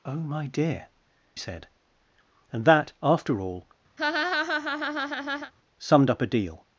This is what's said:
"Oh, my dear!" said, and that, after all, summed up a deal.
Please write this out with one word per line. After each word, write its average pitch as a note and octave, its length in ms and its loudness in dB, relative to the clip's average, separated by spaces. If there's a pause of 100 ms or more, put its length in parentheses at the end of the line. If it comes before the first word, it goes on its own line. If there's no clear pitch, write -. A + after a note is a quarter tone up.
"Oh, C#3 160 -6
my D3+ 280 -6
dear!" C#3+ 420 -2 (480)
said, - 320 -12 (840)
and A2+ 120 -4
that, D#3 280 6 (100)
after C#3 380 2
all, F2+ 260 -8 (2250)
summed C#3 300 6
up A#2 120 0
a A#2 60 0
deal. F#2+ 400 -4 (100)